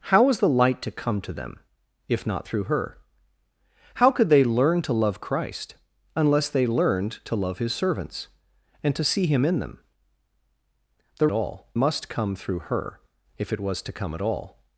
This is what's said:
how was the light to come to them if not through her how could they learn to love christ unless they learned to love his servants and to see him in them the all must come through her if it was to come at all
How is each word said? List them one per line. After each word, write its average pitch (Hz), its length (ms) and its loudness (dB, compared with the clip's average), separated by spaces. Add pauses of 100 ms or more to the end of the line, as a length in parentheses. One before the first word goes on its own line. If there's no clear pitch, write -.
how 202 180 6
was 262 160 2
the 190 100 4
light 127 320 4
to 127 100 -6
come 107 300 -4
to 92 120 -8
them 58 260 -8 (500)
if 117 160 0
not 98 220 -2
through 104 180 -2
her 127 320 -4 (960)
how 262 160 6
could 214 180 2
they 143 140 8
learn 131 400 2
to 139 100 -2
love 107 280 0
christ - 540 -6 (400)
unless 147 340 2
they 131 180 2
learned 113 580 0
to - 100 -2
love 92 240 -2
his 120 140 -2
servants 120 540 -4 (560)
and 143 120 0
to 160 80 -4
see 185 240 0
him 139 180 2
in 165 140 0
them 67 200 -8 (1400)
the 151 120 4
all 101 440 -6
must 135 340 -2
come 101 260 -2
through 92 240 -4
her - 420 -8 (360)
if - 140 -6
it 110 80 -4
was 98 220 -6
to - 120 -12
come 85 200 -6
at 85 80 -8
all 101 380 -6 (180)